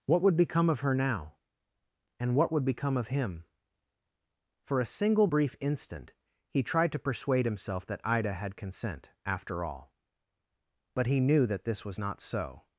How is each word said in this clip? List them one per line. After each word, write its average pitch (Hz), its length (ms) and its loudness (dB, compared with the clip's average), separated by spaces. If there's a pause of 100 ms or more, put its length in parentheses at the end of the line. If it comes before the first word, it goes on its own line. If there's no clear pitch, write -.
What 170 160 4
would 185 140 6
become 170 340 4
of 147 120 0
her 135 140 2
now? 120 400 -2 (840)
And 123 160 0
what 147 160 2
would 151 140 0
become 135 320 0
of 117 100 -2
him? 107 380 -4 (1160)
For 135 160 -2
a 120 60 0
single 208 420 2
brief 151 360 2
instant 131 540 -4 (360)
he 135 140 0
tried 165 300 0
to 143 60 -6
persuade 131 460 0
himself 101 400 -4
that 101 180 -8
Ida 110 300 0
had 98 220 -6
consent 95 560 -8 (140)
after 92 380 -4
all. 69 280 -10 (1000)
But 123 120 0
he 135 140 2
knew 135 260 6
that 101 180 -4
this 110 200 -2
was 101 160 -6
not 101 240 -4
so. 73 400 -6 (180)